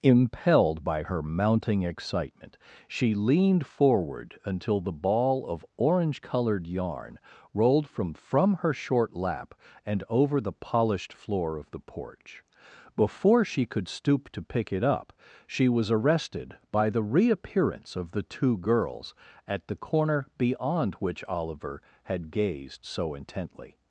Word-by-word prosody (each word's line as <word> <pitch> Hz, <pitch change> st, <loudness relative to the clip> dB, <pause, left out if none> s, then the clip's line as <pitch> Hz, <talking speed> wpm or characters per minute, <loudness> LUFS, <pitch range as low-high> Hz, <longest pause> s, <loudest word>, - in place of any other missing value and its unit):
Impelled 125 Hz, -, +5 dB
by 75 Hz, -1 st, -1 dB
her 90 Hz, +1 st, -3 dB
mounting 100 Hz, +6 st, +1 dB
excitement, 85 Hz, -2 st, -6 dB, 0.3 s
she 115 Hz, -4 st, +1 dB
leaned 155 Hz, -, +4 dB
forward 125 Hz, -, +1 dB
until 100 Hz, +1 st, -1 dB
the 95 Hz, -, -4 dB
ball 115 Hz, -, +1 dB
of 85 Hz, -2 st, -6 dB
orange 160 Hz, -3 st, +2 dB
coloured 110 Hz, -8 st, -1 dB
yarn 90 Hz, -1 st, -6 dB, 0.3 s
rolled 130 Hz, +8 st, +4 dB
from 105 Hz, -, -4 dB
from 195 Hz, -, +2 dB
her 165 Hz, -2 st, 0 dB
short 120 Hz, -4 st, 0 dB
lap 90 Hz, +1 st, -4 dB, 0.3 s
and 105 Hz, -2 st, -2 dB
over 140 Hz, +4 st, +3 dB
the -, -, -4 dB
polished 115 Hz, -4 st, -1 dB
floor 85 Hz, -6 st, -3 dB
of 75 Hz, -1 st, -11 dB
the -, -, -11 dB
porch. -, -, -14 dB, 0.5 s
Before 225 Hz, +3 st, +5 dB
she 130 Hz, -9 st, -1 dB
could 100 Hz, -5 st, -4 dB
stoop 140 Hz, -, 0 dB
to -, -, -9 dB
pick 115 Hz, -5 st, -4 dB
it 95 Hz, -, -1 dB
up, -, -, +1 dB, 0.3 s
she 130 Hz, -1 st, +2 dB
was 115 Hz, -2 st, +1 dB
arrested 145 Hz, +9 st, +1 dB
by 105 Hz, 0 st, +3 dB
the 115 Hz, 0 st, 0 dB
reappearance 190 Hz, -, +1 dB
of 90 Hz, -2 st, -6 dB
the 105 Hz, +1 st, -3 dB
two 125 Hz, -5 st, 0 dB
girls 115 Hz, +6 st, -1 dB, 0.3 s
at -, -, -5 dB
the -, -, -5 dB
corner 155 Hz, -3 st, 0 dB
beyond 130 Hz, -, 0 dB
which 90 Hz, -3 st, -5 dB
Oliver 80 Hz, -4 st, -6 dB, 0.3 s
had 85 Hz, -4 st, -5 dB
gazed 80 Hz, -, -4 dB
so 80 Hz, -3 st, -4 dB
intently. 70 Hz, -1 st, -11 dB
110 Hz, 145 wpm, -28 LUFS, 90-140 Hz, 0.5 s, Impelled